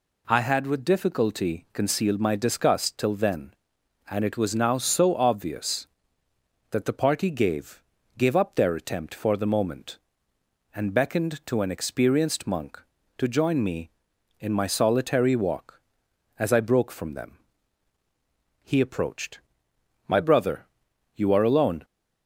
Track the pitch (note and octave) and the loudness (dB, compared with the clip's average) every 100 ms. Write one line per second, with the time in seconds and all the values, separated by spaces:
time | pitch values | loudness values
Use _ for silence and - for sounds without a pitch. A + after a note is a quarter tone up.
0 | _ _ - A#2 A#2+ C3+ C#3 C#3+ B2+ F#3 | _ _ 0 0 2 -2 0 -4 0 0
1 | - - A2 - F#2 E2 _ - G2+ - | 0 0 -2 0 -4 -4 _ -4 -2 0
2 | G#2 G2+ G#2+ G#2+ A#2 - D3+ G2+ - - | 0 2 0 0 -2 2 2 2 -2 -4
3 | G#2+ G2+ G#2 E2+ C#2 _ _ _ _ _ | -4 0 -2 -2 -10 _ _ _ _ _
4 | - G2+ G#2 A#2 G#2 A2+ A#2 C3 - - | -8 -4 -2 -2 -2 2 0 0 -2 2
5 | F3+ E3+ B2 G#2+ E2 C2 - - - _ | 2 4 2 2 -6 -8 -8 -8 -10 _
6 | _ _ _ _ _ _ _ G#2+ A2+ - | _ _ _ _ _ _ _ -4 -4 0
7 | C3+ D3 G3 C#3 G2+ D2+ - - _ _ | 0 2 -2 0 0 0 -8 -20 _ _
8 | _ - B2+ D#3+ G3+ - F#2+ E2 - F2+ | _ 0 2 2 0 2 0 0 -6 -8
9 | D#2+ - A2 G#2 G#2 G#2+ F#2+ C2+ - - | -8 -4 -2 0 0 0 -2 -6 -14 -20
10 | _ _ _ _ _ _ _ - G#2 G#2 | _ _ _ _ _ _ _ -6 -2 0
11 | C#3 F3 E3 D#3 - A#2 F#2+ F2 - - | 0 -2 -4 -8 -6 -4 -2 -4 -8 0
12 | B2+ C#3 D#3+ - - F2 D2+ - _ _ | 2 2 -2 -4 -4 -6 -6 -18 _ _
13 | _ - B2+ B2+ D#3+ D#3 G2+ E2 E2 _ | _ -6 -2 0 0 0 -2 -4 -10 _
14 | _ _ _ _ G#2+ G#2 G2 - A2+ A#2+ | _ _ _ _ -4 -2 -2 2 2 2
15 | B2+ C3+ B2+ B2 F#2 D2 - _ _ _ | 0 0 2 2 0 -4 -10 _ _ _
16 | _ _ _ _ G#2+ A#2 A2 B2+ A#2 - | _ _ _ _ 2 2 4 2 2 -6
17 | E2 C2+ A1+ _ _ _ _ _ _ _ | -10 -10 -14 _ _ _ _ _ _ _
18 | _ _ _ _ _ _ _ C#3 B2+ - | _ _ _ _ _ _ _ 0 0 -2
19 | D#2 - - - _ _ _ _ _ _ | -4 -4 -14 -14 _ _ _ _ _ _
20 | - G2 D#3+ C#3+ F#2 D2 _ _ _ _ | 0 0 4 4 4 -6 _ _ _ _
21 | _ - G2+ G2 A2+ C#3+ C3 E2 - _ | _ -4 2 4 4 4 2 -2 -10 _
22 | _ _ | _ _